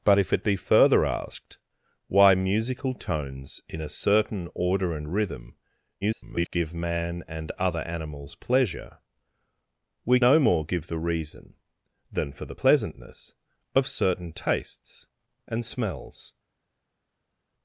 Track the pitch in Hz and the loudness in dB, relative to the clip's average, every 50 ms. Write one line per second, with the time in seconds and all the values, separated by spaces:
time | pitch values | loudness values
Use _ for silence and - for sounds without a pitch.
0 | _ 104 101 101 95 - - 95 _ 107 101 92 - - 107 113 131 143 135 98 | _ 4 4 4 4 2 0 0 _ 0 -2 -2 2 4 6 6 6 6 6 4
1 | 78 69 60 50 50 - - - _ _ - _ _ _ _ _ _ _ _ _ | 2 2 0 -4 -4 -8 -12 -16 _ _ -20 _ _ _ _ _ _ _ _ _
2 | _ _ 95 98 101 98 95 92 92 95 101 110 113 120 127 - - 131 127 - | _ _ 4 6 8 8 6 6 4 2 2 0 0 -2 -6 -4 -4 -4 -4 -4
3 | - - 85 78 71 67 67 67 67 65 - - _ - - 80 78 73 - - | -4 -2 -2 -2 -2 -4 -6 -10 -10 -12 -14 -16 _ -8 -6 -6 -6 -6 -6 -2
4 | - 101 101 107 107 - 113 98 87 85 _ - 90 90 92 92 95 87 82 76 | 2 4 4 4 2 0 -4 -6 -6 -6 _ -2 0 2 2 2 0 0 -2 -2
5 | 76 76 87 104 107 92 76 60 57 57 - _ _ _ _ _ _ _ _ _ | -4 -2 0 -2 -2 -2 -4 -10 -10 -14 -18 _ _ _ _ _ _ _ _ _
6 | 98 104 113 - 113 110 - 85 85 - - 87 82 78 85 82 85 85 85 85 | -2 -2 -2 -2 -8 -6 -4 -4 -4 0 0 -2 -2 -2 -4 -4 -2 -2 -2 -2
7 | 85 85 87 87 82 - 80 80 80 78 - - 95 92 85 82 - - 85 85 | -2 -2 -4 -6 -8 -8 -8 -6 -6 -8 -4 -2 -2 -2 -2 -2 -6 -4 -6 -6
8 | 80 76 73 71 71 69 - _ - - 127 135 131 92 78 64 55 - - _ | -6 -6 -8 -10 -10 -12 -14 _ -4 0 2 2 2 0 -4 -10 -12 -14 -18 _
9 | _ _ _ _ _ _ _ _ _ _ _ _ _ _ _ _ _ _ _ _ | _ _ _ _ _ _ _ _ _ _ _ _ _ _ _ _ _ _ _ _
10 | _ 123 127 123 120 123 143 160 143 110 90 80 78 - 90 85 80 - 85 80 | _ 2 4 4 6 6 6 6 6 4 4 4 2 0 -2 -2 -2 -2 -4 -2
11 | 82 85 85 82 78 71 - 62 50 - - _ _ _ _ _ _ _ _ _ | 0 0 0 0 -2 -6 -10 -16 -18 -20 -20 _ _ _ _ _ _ _ _ _
12 | _ _ 101 90 78 71 69 - 78 69 - - - 127 151 135 113 85 - - | _ _ -4 -2 -2 -2 -4 -10 -10 -10 -8 0 2 4 4 4 0 -6 -10 -12
13 | 58 53 - - - - _ _ _ _ _ _ _ _ _ 135 135 - - - | -16 -16 -16 -16 -18 -18 _ _ _ _ _ _ _ _ _ 0 0 0 -2 0
14 | 104 92 90 - 90 82 78 - - 185 123 73 - - - _ _ - - - | 2 0 0 0 -4 -10 -10 -6 -2 -2 -2 -2 -4 -10 -18 _ _ -18 -18 -18
15 | - _ _ _ _ _ _ _ _ - 117 117 117 - - 127 117 98 80 65 | -18 _ _ _ _ _ _ _ _ -6 -4 -2 -2 -2 -2 -2 -2 -2 -4 -6
16 | 58 57 - - - - _ _ _ _ _ _ _ _ _ _ _ _ _ _ | -10 -14 -14 -16 -18 -18 _ _ _ _ _ _ _ _ _ _ _ _ _ _
17 | _ _ _ _ _ _ _ _ _ _ _ _ | _ _ _ _ _ _ _ _ _ _ _ _